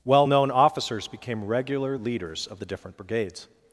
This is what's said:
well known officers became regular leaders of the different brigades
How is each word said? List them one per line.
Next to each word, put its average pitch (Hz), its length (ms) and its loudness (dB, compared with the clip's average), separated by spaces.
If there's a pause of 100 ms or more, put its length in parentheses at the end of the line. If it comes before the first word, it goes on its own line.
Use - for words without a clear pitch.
well 139 220 6
known 139 280 4
officers 127 580 2
became 110 340 -8
regular 135 540 -4
leaders 107 520 -6
of 98 140 -16
the 101 80 -12
different 92 320 -12
brigades 104 500 -6 (240)